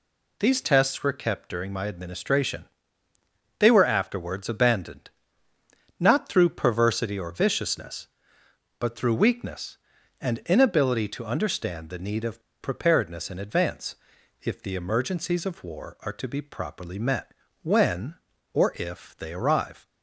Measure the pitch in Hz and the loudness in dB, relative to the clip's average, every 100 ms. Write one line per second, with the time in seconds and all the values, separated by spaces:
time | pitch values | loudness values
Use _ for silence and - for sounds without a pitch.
0 | _ _ _ _ 233 262 - 135 135 - | _ _ _ _ 0 0 4 4 4 -2
1 | 143 - 117 101 _ 90 95 98 104 90 | -4 -2 -2 -2 _ -6 -4 -4 -4 -6
2 | 90 90 - 139 135 - - _ _ _ | -10 -10 0 0 0 -6 -14 _ _ _
3 | _ _ _ _ _ _ 220 226 135 107 | _ _ _ _ _ _ 6 8 6 2
4 | - 98 85 98 101 104 123 107 85 73 | -2 -6 -4 -4 -4 2 4 4 -4 -14
5 | - _ _ _ _ _ _ _ _ _ | -20 _ _ _ _ _ _ _ _ _
6 | 175 277 - 185 175 - 131 110 117 - | 4 4 2 4 4 4 0 4 2 2
7 | 107 101 85 82 208 - 98 - - - | -4 -4 -6 0 0 0 -4 -6 -10 -14
8 | - _ _ _ _ _ _ _ 120 - | -16 _ _ _ _ _ _ _ -4 0
9 | 123 113 226 240 87 73 - - _ _ | 0 4 2 2 -8 -10 -14 -16 _ _
10 | _ _ 135 113 - 202 262 160 131 120 | _ _ -4 -4 2 4 4 4 2 0
11 | 104 - 107 135 202 - 101 82 82 90 | -2 -6 -4 -2 -2 -2 -6 -6 -8 -8
12 | 98 107 113 110 _ _ - 127 170 156 | -4 -4 -4 -8 _ _ -8 0 2 2
13 | 95 85 - 90 104 170 175 - - - | 0 -8 -10 -8 -4 0 -2 -4 -14 -14
14 | _ _ _ _ - - 98 92 87 113 | _ _ _ _ -8 -6 -6 -6 -2 -2
15 | 127 180 - 175 185 170 - 78 - - | -2 -6 -4 -4 -4 -8 -12 -10 -12 -10
16 | - - 127 143 143 - 78 - 87 98 | -10 -8 -6 -6 -8 -8 -8 -8 -10 -4
17 | 120 123 - _ _ _ 160 220 139 101 | -2 -4 -6 _ _ _ 0 2 2 0
18 | 165 - _ _ _ 139 196 - 87 90 | -8 -12 _ _ _ 0 0 0 -8 -8
19 | - _ 80 87 123 151 - - _ _ | -16 _ -8 -4 0 0 -2 -12 _ _